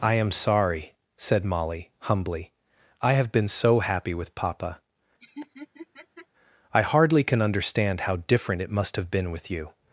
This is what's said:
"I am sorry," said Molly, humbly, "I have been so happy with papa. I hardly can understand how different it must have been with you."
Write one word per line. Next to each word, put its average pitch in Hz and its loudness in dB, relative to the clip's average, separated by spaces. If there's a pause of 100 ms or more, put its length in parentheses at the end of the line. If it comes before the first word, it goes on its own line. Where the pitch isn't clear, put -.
"I 110 2
am 107 0
sorry," 95 0 (200)
said 101 0
Molly, 82 -4
humbly, 87 -4 (520)
"I 123 4
have 131 0
been 104 2
so 117 4
happy 92 -2
with 87 -8
papa. 87 -6 (1900)
I 110 4
hardly 151 4
can 117 2
understand 101 0
how 92 -2
different 101 2
it 92 -6
must 101 -2
have 92 -6
been 90 -2
with 82 -12
you." 80 -8 (200)